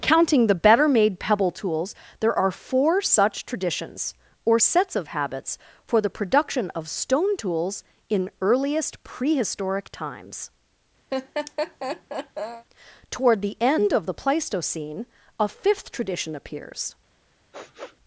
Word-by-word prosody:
Counting 310 -7 +5
the 200 - +5
better 220 - +7
made 215 -8 +4
pebble 200 -4 +2
tools, 180 0 -4 0.3
there 225 +1 +3
are 190 0 +2
four 300 - +1
such - - +4
traditions - - -4 0.3
or 230 0 +6
sets 355 - +4
of - - -3
habits - - -4 0.3
for 230 -2 +3
the 205 - 0
production 230 - 0
of 160 -1 -7
stone 320 - +1
tools 180 - -3 0.3
in 190 -3 0
earliest 275 +9 +1
prehistoric 210 -8 -2
times. - - -9 2.6
Toward 240 -5 +3
the 205 0 -3
end 310 - +3
of - - +1
the - - -3
Pleistocene, 200 - -2 0.3
a 215 -1 +2
fifth 395 - -1
tradition 185 -8 -4
appears. 145 - -8
220 Hz, 115 wpm, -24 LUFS, 190-285 Hz, 2.6 s, better